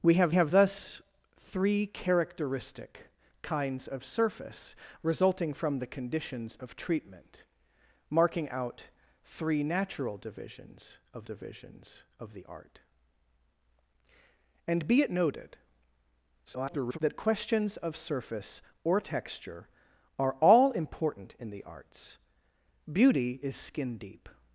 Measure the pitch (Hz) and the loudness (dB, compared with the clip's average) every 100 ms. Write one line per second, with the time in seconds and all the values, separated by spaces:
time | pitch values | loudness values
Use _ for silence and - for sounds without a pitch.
0 | 170 170 170 180 156 185 196 - - - | 6 6 6 6 6 6 6 2 -10 -12
1 | _ _ _ _ - 190 196 208 208 - | _ _ _ _ -10 0 2 2 -2 -4
2 | 180 180 170 - 143 131 - - 113 - | 2 2 2 -2 -2 -2 -6 -12 -16 -18
3 | - _ _ _ - 151 139 131 - 135 | -20 _ _ _ -4 -2 0 -2 -6 -8
4 | - - 220 - - - - - - - | -6 0 0 0 -12 -12 -14 -16 -20 -4
5 | 160 160 185 185 160 139 156 139 123 - | -2 4 4 4 -2 0 -2 0 -4 -6
6 | 123 156 - 123 113 - 127 - - 160 | -2 -2 -2 -8 -8 -10 -14 -10 -2 -2
7 | - 90 - - _ _ _ _ _ _ | -2 -20 -20 -20 _ _ _ _ _ _
8 | _ 156 165 170 151 131 123 - - _ | _ 4 4 2 -4 -4 -6 -8 -20 _
9 | _ _ - - 160 151 147 180 196 - | _ _ -20 -6 -2 0 0 0 -2 -2
10 | 123 104 113 101 107 - 95 - - - | -4 -4 -10 -10 -12 -14 -18 -16 -18 -18
11 | _ 117 110 104 104 107 98 87 - - | _ -14 -10 -10 -10 -14 -16 -18 -18 -20
12 | _ _ 107 104 - 82 - - _ _ | _ _ -14 -14 -14 -16 -16 -20 _ _
13 | _ _ _ _ _ _ _ _ _ _ | _ _ _ _ _ _ _ _ _ _
14 | _ _ _ _ _ _ - 170 151 247 | _ _ _ _ _ _ -2 -2 4 4
15 | 294 180 165 113 - - _ _ _ _ | 4 2 0 0 -14 -20 _ _ _ _
16 | _ _ _ _ - 127 135 170 120 156 | _ _ _ _ -12 -6 -4 -2 -4 0
17 | 156 - 220 214 - 220 208 - 170 156 | -2 2 0 0 0 0 0 -2 -6 -6
18 | - 139 - 110 - - - _ 165 190 | -4 -4 -2 -8 -6 -12 -16 _ 0 0
19 | - 139 - - - 85 101 _ _ _ | 0 -6 -6 -12 -12 -14 -16 _ _ _
20 | _ - 135 135 165 233 269 202 151 - | _ -2 -2 6 8 10 8 2 -6 -2
21 | 160 - 95 - 113 101 - 80 - - | -4 -4 -16 -12 -10 -10 -12 -16 -16 -14
22 | - - _ _ _ _ _ _ - 151 | -14 -16 _ _ _ _ _ _ -4 6
23 | 262 160 123 131 139 131 - - 131 110 | 6 6 2 -2 -6 -6 -8 -4 -4 -6
24 | 101 - - - _ | -10 -16 -20 -20 _